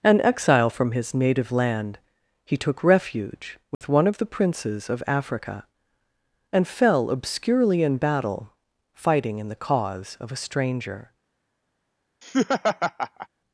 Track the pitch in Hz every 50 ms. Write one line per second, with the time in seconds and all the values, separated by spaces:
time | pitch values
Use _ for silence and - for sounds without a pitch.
0 | - 214 214 202 - - - - - - 143 123 117 117 - - 127 120 117 127
1 | 113 - - 131 131 131 131 135 120 120 123 123 123 120 113 110 107 104 101 -
2 | _ _ _ _ _ _ _ _ _ - 143 131 - 151 135 - - 170 185 185
3 | - - - 110 101 - - _ - - - _ _ _ - _ - - 143 147
4 | 165 202 208 - 226 - - - 202 180 160 - - 110 107 104 - - 120 120
5 | - - 139 143 135 - 123 107 - - 101 101 - _ _ _ _ _ _ _
6 | _ _ _ _ _ _ _ _ _ _ - 190 185 - - - 247 226 175 135
7 | 117 - 131 131 - - - - - 226 240 254 247 208 180 170 160 147 135 127
8 | 151 147 151 139 117 107 98 - 113 - _ _ _ _ _ _ _ _ _ -
9 | - 170 156 147 120 113 104 104 107 107 107 _ - - 143 123 107 95 98 92
10 | 95 - - _ - 113 131 - - - - 147 131 127 127 123 117 - 98 101
11 | - _ _ _ _ _ _ _ _ _ _ _ _ _ _ _ _ _ _ _
12 | _ _ _ _ - - - 269 269 - 269 - - 214 202 - 175 165 _ -
13 | - - _ _ - _ _ _ _ _